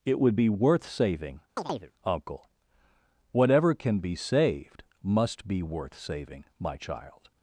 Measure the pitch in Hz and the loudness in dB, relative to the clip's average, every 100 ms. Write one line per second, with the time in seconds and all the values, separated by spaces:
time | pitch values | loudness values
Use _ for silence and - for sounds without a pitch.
0 | - 131 131 104 113 101 127 170 - - | -2 2 4 4 2 4 2 2 -2 -2
1 | 110 80 76 67 _ - 165 139 69 _ | 0 0 -8 -12 _ -8 -6 -8 -10 _
2 | - 82 - 69 _ _ _ _ _ _ | -4 -4 -6 -16 _ _ _ _ _ _
3 | _ _ _ 123 127 139 170 156 127 104 | _ _ _ 2 6 6 4 0 0 0
4 | 87 87 - 131 151 71 - - - _ | -2 -6 0 2 2 0 -10 -20 -20 _
5 | 98 104 117 - 98 98 82 80 69 - | 0 0 0 -4 -4 -4 -4 -6 -8 -12
6 | - 73 69 69 - _ 82 69 - 62 | -10 -10 -10 -16 -20 _ -8 -8 -10 -10
7 | 69 - _ _ | -12 -20 _ _